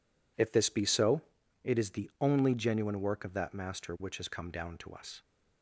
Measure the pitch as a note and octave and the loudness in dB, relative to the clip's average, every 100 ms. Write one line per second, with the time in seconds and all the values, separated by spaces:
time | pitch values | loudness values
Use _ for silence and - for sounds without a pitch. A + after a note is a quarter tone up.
0 | _ _ _ - A2 A#2 - - G2+ - | _ _ _ -2 2 4 2 0 2 4
1 | A2 D#3 - _ _ _ - A#2 G2+ G#2 | 4 4 -2 _ _ _ 0 0 0 -4
2 | G2+ _ C#3+ C#3+ C3+ A#2+ A#2 A2 G#2 G2+ | -8 _ 2 4 4 4 2 2 0 0
3 | G2+ G#2 G2 F#2+ E2+ G2 F#2 F#2 - F2 | -2 -2 -4 -4 -4 -6 -8 -8 -10 -8
4 | F#2 - E2+ - E2+ E2 E2+ E2 - - | -8 -8 -8 -8 -6 -6 -8 -10 -14 -14
5 | - - _ _ _ _ | -14 -16 _ _ _ _